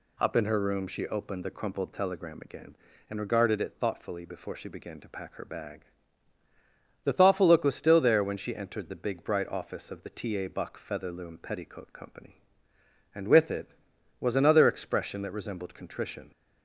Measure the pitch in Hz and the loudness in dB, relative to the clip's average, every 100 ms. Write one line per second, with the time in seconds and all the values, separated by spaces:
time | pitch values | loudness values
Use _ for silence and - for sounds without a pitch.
0 | _ - 113 120 104 110 101 98 95 - | _ -2 2 2 2 0 0 -2 -4 -6
1 | 92 107 - 95 92 - 104 95 92 - | -4 -4 -4 -6 -6 -6 -6 -4 -6 -4
2 | 95 87 82 76 - 80 80 - _ _ | -4 -4 -10 -12 -14 -14 -14 -20 _ _
3 | _ 107 104 113 117 104 101 _ 117 - | _ -8 0 2 4 2 -2 _ -4 -4
4 | - 87 87 87 - 92 101 87 85 78 | -10 -10 -10 -12 -10 -10 -10 -12 -12 -14
5 | - - 85 - - 82 78 76 _ _ | -14 -12 -12 -12 -10 -10 -10 -16 _ _
6 | _ _ _ _ _ _ _ _ _ _ | _ _ _ _ _ _ _ _ _ _
7 | - 127 185 190 180 165 143 - 156 165 | -2 6 6 8 6 6 6 2 4 6
8 | 123 110 98 101 - 101 98 110 85 90 | 6 4 2 -2 -6 -6 -6 -8 -8 -6
9 | 104 90 - 101 98 98 - 90 - 90 | -6 -4 -2 -2 0 -4 -6 -10 -10 -12
10 | - - 120 101 95 90 92 - - 101 | -12 -6 -4 -2 -2 -4 -6 -8 -6 -6
11 | 92 87 87 82 - 98 85 - - - | -4 -8 -10 -12 -8 -8 -8 -14 -16 -16
12 | - - - - _ _ _ _ _ _ | -16 -16 -20 -20 _ _ _ _ _ _
13 | _ 104 98 156 - 87 - _ _ _ | _ -8 6 6 6 -8 -8 _ _ _
14 | _ _ 127 123 143 160 135 - - 110 | _ _ 0 4 6 8 6 2 -2 -2
15 | - 101 98 101 104 92 90 - 92 - | -2 -6 -6 -6 -6 -8 -10 -12 -12 -6
16 | 110 - 69 _ _ _ | -6 -8 -16 _ _ _